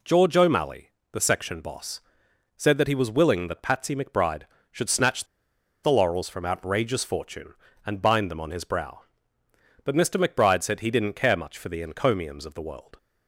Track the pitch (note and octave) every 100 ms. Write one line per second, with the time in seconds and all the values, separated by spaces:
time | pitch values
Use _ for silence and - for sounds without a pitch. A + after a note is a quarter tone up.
0 | - E3+ F#3 F3 F3+ A2 C#2+ B1+ _ _
1 | _ G#2+ - - - E2+ D#2 - - -
2 | _ _ _ _ _ _ D3+ C#3+ C#3 C#3
3 | A#2+ A#2 E3 F#2+ F2 E2+ - C3 - C#3
4 | C3+ G2+ E2+ D#2 - _ _ - A#2 -
5 | B2 - - _ _ _ _ _ D3+ B2+
6 | F2+ F2 E2+ F#2+ F2 - F#2 G2+ A#2 B2+
7 | - F2 - - E2+ _ _ _ - G2+
8 | G#2+ A2 G2 D#2+ D#2+ F2 E2 F2+ C#2 -
9 | _ _ _ _ _ _ _ _ - C#3+
10 | - F#3+ F3 - G#2 F#2 - G#2 A2+ A#2
11 | G#2 - B2+ F#2+ D2+ - - E2+ D#2+ -
12 | C3+ G2 D#2 C#2+ D2+ - D#2 C2 _ -
13 | _ _